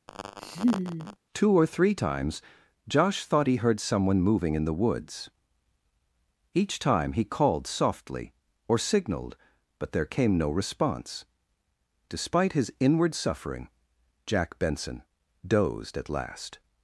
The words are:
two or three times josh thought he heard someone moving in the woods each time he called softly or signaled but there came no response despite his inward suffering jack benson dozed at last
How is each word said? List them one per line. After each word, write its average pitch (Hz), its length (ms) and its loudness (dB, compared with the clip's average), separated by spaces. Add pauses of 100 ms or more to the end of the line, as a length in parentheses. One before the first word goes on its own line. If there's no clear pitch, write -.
(1300)
two 208 200 4
or 165 140 8
three 196 280 2
times 73 480 -2 (460)
josh 175 360 2
thought 147 220 2
he 127 100 2
heard 113 240 2
someone 98 420 2
moving 87 340 2
in 78 80 0
the 80 100 -2
woods 90 560 -4 (1200)
each 196 260 -2
time 82 320 2
he 107 120 0
called 95 440 0
softly - 640 -4 (340)
or 113 120 2
signaled 82 580 -2 (420)
but - 140 -6
there 80 140 0
came 110 300 2
no 78 140 0
response 87 760 -4 (840)
despite - 460 -2
his 131 260 0
inward 160 340 4
suffering 67 560 -6 (560)
jack 90 320 -2
benson 71 460 -4 (420)
dozed 80 500 0
at - 140 -8
last - 480 -8 (260)